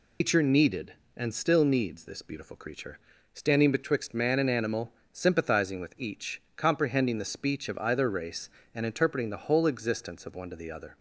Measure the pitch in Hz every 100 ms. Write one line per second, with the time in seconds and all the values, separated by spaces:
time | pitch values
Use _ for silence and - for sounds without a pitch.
0 | _ _ - 170 143 139 147 87 - -
1 | _ - 117 110 - 170 147 131 98 78
2 | - - - 78 76 - - 76 73 73
3 | _ _ _ - - 143 147 135 - 143
4 | - 117 120 135 131 120 110 110 120 _
5 | _ - 180 165 - 107 95 95 - -
6 | 120 98 - - _ - 160 156 135 135
7 | 127 110 98 - 120 139 - 98 110 123
8 | 127 95 85 - - - _ 113 113 110
9 | 165 139 113 101 - 156 165 117 110 113
10 | - 82 82 87 90 82 82 80 78 -